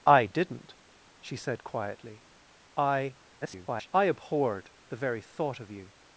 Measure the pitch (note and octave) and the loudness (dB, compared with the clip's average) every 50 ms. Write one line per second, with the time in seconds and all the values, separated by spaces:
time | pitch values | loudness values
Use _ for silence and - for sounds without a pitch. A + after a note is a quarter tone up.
0 | _ D3 C#3+ C3 A#2 G2+ - D#3 F3+ - B2 A#2+ - - - - - - - - | _ 8 8 8 6 2 -2 -4 -4 -2 -6 -14 -14 -18 -20 -20 -20 -20 -20 -20
1 | - - - - - - C3+ A#2+ - C#3 A#2+ A2 - - - A#2+ G#2 G2+ G2+ - | -20 -20 -20 -20 -14 -12 -12 -8 -6 -6 -6 -6 -8 -8 -6 -6 -6 -6 -8 -10
2 | - A#2 G#2+ A2 - - - - - - - - - - - - C#3+ C#3 C#3 C3+ | -14 -18 -18 -18 -20 -20 -20 -20 -20 -20 -20 -20 -20 -6 -2 0 2 2 2 0
3 | C3+ C3+ C3 - - - - - - - - F#2 F2+ - B2 G#2+ - - - F#3 | -2 -4 -8 -12 -20 -20 -12 -12 -10 -10 -10 -12 -6 -4 -6 -6 -4 0 2 4
4 | G3+ F#3 D3 - - - D#3+ D3 C#3 A#2+ G2+ F#2+ - - - - - - C#3 A2+ | 4 4 2 -2 -4 -2 0 2 2 2 0 -2 -8 -14 -20 -20 -14 -14 -10 -6
5 | C3+ C3 A#2+ A2 - - - - D#3+ C#3+ B2 - A#2 F#2+ G#2 G2 F#2+ G2 - - | -4 -4 -4 -4 -8 -12 -6 -4 -4 -4 -4 -8 -12 -14 -14 -14 -14 -16 -20 -20
6 | - - - | -20 -20 -20